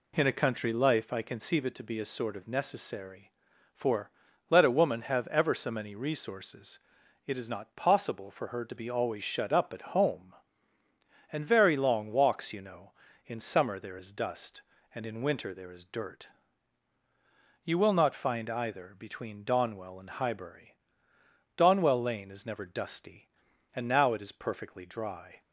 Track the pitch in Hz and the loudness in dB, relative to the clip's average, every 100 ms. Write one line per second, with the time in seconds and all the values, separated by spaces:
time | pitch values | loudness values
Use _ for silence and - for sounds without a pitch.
0 | _ - 139 - 139 120 120 113 135 113 | _ 2 2 4 0 2 -2 2 4 4
1 | - 117 - 113 - 160 127 - 113 110 | 2 -6 -4 -6 -2 0 0 -6 -8 -6
2 | 104 - 113 98 95 127 135 117 - 110 | -4 -4 -4 -4 -4 -4 -4 -8 -8 -8
3 | 95 95 101 _ _ _ _ _ 139 110 | -10 -16 -20 _ _ _ _ _ 0 0
4 | 101 _ _ _ _ 170 147 127 165 117 | -4 _ _ _ _ 6 6 4 2 2
5 | 117 127 117 156 156 123 127 113 104 104 | -2 -2 0 0 2 0 -4 -6 -8 -6
6 | 143 156 - 98 - 92 98 - _ _ | -6 -4 -8 -10 -12 -14 -16 -18 _ _
7 | _ _ - 127 117 107 110 - 175 196 | _ _ -6 -6 -4 -8 -10 0 4 4
8 | - 98 98 - 104 120 117 113 113 123 | 2 -6 -10 -10 -6 -6 -6 -8 -4 0
9 | 123 107 - - 104 160 - 92 - 180 | 0 -2 -4 -2 2 2 0 -10 -2 2
10 | 185 87 92 - _ _ _ _ _ _ | 2 0 -14 -20 _ _ _ _ _ _
11 | _ _ _ 151 151 233 196 143 135 113 | _ _ _ -8 4 6 6 6 4 2
12 | 107 117 139 - - 104 95 87 95 _ | 0 4 4 4 -6 -10 -12 -16 -20 _
13 | - _ - 113 - 170 135 95 98 92 | -20 _ -12 -6 0 2 2 -2 -8 -12
14 | 92 104 104 85 - - _ _ _ 117 | -12 -4 -4 -4 -10 -12 _ _ _ -10
15 | 110 113 139 143 101 92 90 90 87 117 | -8 -4 -2 -2 -4 -8 -12 -14 -10 -8
16 | 98 90 - _ _ _ _ _ _ _ | -8 -12 -20 _ _ _ _ _ _ _
17 | _ _ _ _ _ _ - 170 208 185 | _ _ _ _ _ _ -2 2 4 6
18 | 147 - 135 117 110 117 117 95 90 101 | 4 2 -2 -2 -2 -2 -4 -6 -14 -14
19 | 110 - 117 104 104 127 120 101 92 92 | -14 -10 -10 -8 0 2 2 -2 -12 -14
20 | 95 - 127 104 90 - 85 _ _ _ | -14 -4 -2 -2 -10 -14 -20 _ _ _
21 | _ _ _ _ _ - 170 196 160 127 | _ _ _ _ _ 6 6 8 6 4
22 | 120 110 98 98 117 104 92 98 98 - | 2 -4 -8 -10 -8 -6 -6 -6 -6 -8
23 | - 90 _ _ _ _ _ - 120 135 | -12 -20 _ _ _ _ _ -8 0 4
24 | 135 107 101 - - 98 - - 90 113 | 4 2 -6 -6 -4 -4 -10 -14 -12 -8
25 | 107 87 90 - _ | -8 -8 -16 -20 _